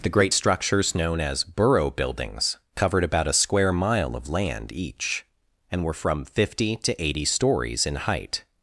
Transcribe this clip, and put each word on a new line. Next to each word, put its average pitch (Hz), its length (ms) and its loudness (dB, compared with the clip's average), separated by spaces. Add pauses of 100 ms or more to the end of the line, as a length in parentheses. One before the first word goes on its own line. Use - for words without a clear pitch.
"The 101 60 0
great 98 240 4
structures - 600 2
known 82 240 0
as 69 240 -2
borough 101 480 2
buildings 62 640 -4 (200)
covered 92 260 2
about 80 240 0
a 80 60 0
square 98 400 2
mile 90 420 0
of 60 140 -10
land 76 420 -4
each, - 540 -6 (460)
and 90 120 -2
were 82 100 0
from 76 300 -2
fifty 107 540 -2
to - 260 -4
eighty 73 220 -2
stories 65 600 0
in 71 120 -2
height. - 480 -4 (180)